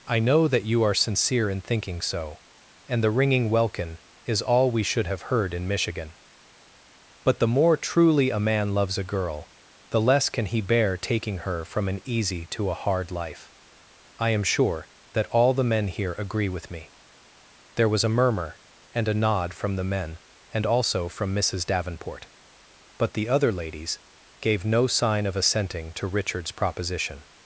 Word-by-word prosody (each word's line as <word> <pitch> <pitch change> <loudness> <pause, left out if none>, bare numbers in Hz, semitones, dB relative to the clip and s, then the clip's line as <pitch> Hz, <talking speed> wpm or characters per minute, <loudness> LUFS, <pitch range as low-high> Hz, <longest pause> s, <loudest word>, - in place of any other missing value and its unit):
I 115 -2 +2
know 145 +8 +5
that 125 -6 +1
you 115 +1 +2
are 105 -2 +3
sincere 110 +2 +3
in 95 0 -4
thinking 95 -5 -4
so. 80 -5 -4 0.5
And 120 -2 -1
the 110 - +4
ringing 130 -1 +3
welkin 105 -7 0 0.3
is 110 -3 +1
all 125 +1 +4
we 115 -2 0
should 115 +2 0
have 100 -1 -5
heard 105 -8 -1
in 90 +1 -5
Michigan. 85 -5 -3 1.1
But - - +2
the 115 - +3
more 150 +7 +5
truly 155 -6 +4
a 105 - -2
man 105 -1 +1
loves 100 0 0
a 100 - -2
girl, 90 -5 -5 0.4
the 115 - +2
less 130 +4 +4
can 115 -5 -3
he 115 +1 -1
bear 105 -2 +2
taking 105 +1 -3
her 85 -1 -4
from 100 +5 -3
an 95 0 -4
easy 100 -9 -2
to 105 0 -3
a 90 - -2
hard 95 -3 -2
life. 85 -2 -8 0.7
I 115 0 +1
am 110 -2 +1
sure 95 - +1 0.3
that 110 - 0
all 120 +2 +4
the 130 0 +1
men 110 -4 +1
here 90 -1 -4
agree 105 0 -2
with 90 -2 -9
me." 80 -5 -13 0.8
There 115 -1 +4
was 105 0 +3
a 110 0 +1
murmur 115 -10 +1 0.4
and 115 -2 0
a 110 - +2
nod 105 -5 0
from 100 0 -4
the 95 - -3
men, 90 -4 -4 0.3
and 110 -1 -1
also 110 -6 +1
from 95 +1 -4
Missus 95 -3 +1
Davenport. 90 -3 -5 0.7
But - - -1
the 105 0 -2
other 140 0 +3
ladies 80 -3 -6 0.4
gave 105 -4 0
no 115 +3 +3
sign 110 -4 +2
of 100 -1 -3
assenting 90 -4 +1
to 100 - -5
Richard's 95 -3 -3
proposition. 90 -1 -3
105 Hz, 180 wpm, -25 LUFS, 90-115 Hz, 1.1 s, know